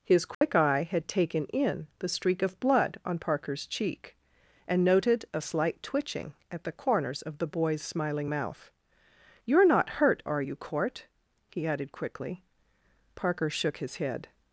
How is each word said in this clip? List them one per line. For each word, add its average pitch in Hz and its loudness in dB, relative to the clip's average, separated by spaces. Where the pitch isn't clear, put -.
His 175 4
quick - 0
eye 147 4
had 170 -2
taken 165 0
in 202 -2
the 180 -4
streak 185 0
of 190 -2
blood 254 2
on 175 -2
Parker's 147 -4
cheek - -6
and 180 2
noted 190 4
a 160 -2
slight - -2
twitching - -6
at 175 -10
the - -6
corners 147 -2
of 151 -10
the 170 0
boy's 160 -2
smiling 147 -4
mouth. 139 -6
"You're 339 6
not 220 4
hurt, - 2
are 147 -2
you, 139 -4
Court?" - -4
he 160 -4
added 143 -4
quickly. 139 -8
Parker 175 0
shook - -2
his - -8
head. 135 -4